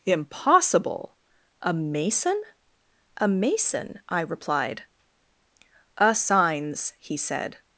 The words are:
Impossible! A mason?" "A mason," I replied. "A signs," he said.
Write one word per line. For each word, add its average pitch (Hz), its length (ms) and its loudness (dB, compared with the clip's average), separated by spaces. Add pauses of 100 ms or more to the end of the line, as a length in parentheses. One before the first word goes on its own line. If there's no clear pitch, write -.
Impossible! - 1080 2 (460)
A 175 120 -2
mason?" 165 680 -2 (760)
"A 214 100 0
mason," 202 800 -2
I 175 120 0
replied. 147 640 -4 (1120)
"A 214 160 6
signs," 165 840 0
he - 180 -8
said. - 420 -6 (180)